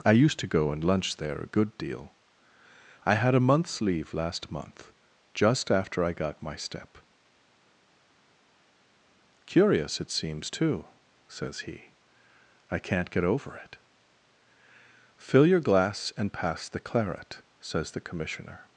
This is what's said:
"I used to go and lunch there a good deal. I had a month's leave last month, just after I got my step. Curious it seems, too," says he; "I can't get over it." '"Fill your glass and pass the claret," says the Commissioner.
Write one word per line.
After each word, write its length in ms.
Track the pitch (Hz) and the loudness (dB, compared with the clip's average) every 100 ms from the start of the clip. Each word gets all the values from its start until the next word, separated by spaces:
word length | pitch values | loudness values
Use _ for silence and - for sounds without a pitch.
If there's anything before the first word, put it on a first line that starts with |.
"I 100 | 107 | 6
used 260 | 113 147 - | 6 6 2
to 80 | 98 | 0
go 240 | 82 76 | 0 2
and 120 | 76 | 0
lunch 340 | 82 95 - - | 0 0 -2 -6
there 220 | 76 71 | -6 -6
a 160 | - | -2
good 220 | 104 107 - | 0 0 -4
deal. 380 | 76 62 - _ _ _ _ _ - - - - | -8 -8 -12 _ _ _ _ _ -20 -20 -20 -6
I 100 | - | 0
had 200 | 104 123 | 2 4
a 40 | 127 | 4
month's 420 | 127 147 175 - | 6 4 2 -2
leave 320 | 104 85 73 | 0 0 -4
last 380 | 80 82 - - | -4 -4 -6 -8
month, 420 | 76 57 - - _ _ _ _ | -10 -10 -18 -20 _ _ _ _
just 360 | - 104 131 - | 2 2 2 2
after 340 | 98 95 - | 0 0 -2
I 100 | 87 | -2
got 280 | 87 76 - | -2 -6 -6
my 140 | 76 | -12
step. 420 | 73 - 85 - - _ _ _ _ _ _ _ _ _ _ _ _ _ _ _ _ _ _ _ _ _ _ _ _ - | -10 -12 -14 -16 -20 _ _ _ _ _ _ _ _ _ _ _ _ _ _ _ _ _ _ _ _ _ _ _ _ 0
Curious 540 | 160 208 107 71 - | 4 4 2 0 -6
it 100 | 85 | -6
seems, 400 | - 82 78 - | -6 -6 -8 -10
too," 380 | - 160 98 - _ _ _ _ | -4 -2 -2 -8 _ _ _ _
says 320 | - - - | -12 -10 -10
he; 340 | - - - _ _ _ _ _ _ _ _ | -14 -16 -20 _ _ _ _ _ _ _ _
"I 80 | 87 | -8
can't 320 | - 92 87 | -2 -4 -2
get 140 | 98 | 0
over 320 | 87 131 - - | 0 0 -4 -18
it." 220 | - - _ _ _ _ _ _ _ _ _ - - _ _ _ | -20 -20 _ _ _ _ _ _ _ _ _ -20 -20 _ _ _
'"Fill 280 | - 135 156 | 4 6 6
your 160 | 185 | 4
glass 520 | 139 95 95 104 - - | 4 4 4 -2 -10 -6
and 160 | 101 | -6
pass 380 | - 87 80 - | -4 -4 -6 -8
the 100 | - | -10
claret," 640 | - 120 101 76 - - _ _ | -4 -2 -2 -8 -12 -20 _ _
says 320 | - - 76 | -6 -6 -4
the 100 | - | -10
Commissioner. 640 | - 85 80 - 87 87 - | -10 -8 -8 -10 -14 -20 -20